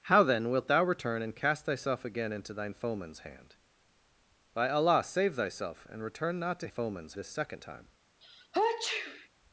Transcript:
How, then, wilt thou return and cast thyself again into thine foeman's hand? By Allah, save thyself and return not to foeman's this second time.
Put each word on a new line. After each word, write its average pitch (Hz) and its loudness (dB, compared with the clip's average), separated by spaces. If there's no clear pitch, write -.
How, 196 8
then, 120 4
wilt 127 0
thou 147 4
return 120 0
and 113 -6
cast 147 0
thyself 131 -2
again 113 -4
into 104 -8
thine 104 -4
foeman's 98 -6
hand? 65 -16
By 120 2
Allah, 151 6
save 185 0
thyself 95 -4
and 110 -10
return 160 -4
not 175 -4
to 117 -6
foeman's 95 -6
this 98 -8
second - -6
time. 62 -14